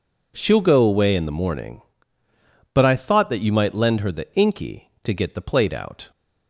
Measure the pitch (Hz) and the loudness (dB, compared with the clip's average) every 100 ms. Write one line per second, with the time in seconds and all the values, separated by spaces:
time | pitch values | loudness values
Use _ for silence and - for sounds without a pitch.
0 | _ _ _ - - 214 180 139 113 101 | _ _ _ -8 2 2 4 4 4 2
1 | 101 95 78 76 90 71 55 60 _ _ | 2 0 -2 -4 -4 -4 -10 -16 _ _
2 | _ _ _ _ _ _ _ 135 131 131 | _ _ _ _ _ _ _ 2 2 0
3 | - 208 202 117 107 107 104 104 117 110 | 0 0 0 -2 0 0 0 0 0 0
4 | 101 80 - - 208 - 64 50 _ _ | -4 -6 -6 0 0 0 -12 -12 _ _
5 | - 95 92 - - 139 98 64 50 - | -8 -4 -4 -6 -2 0 0 -4 -12 -16
6 | - _ _ _ | -20 _ _ _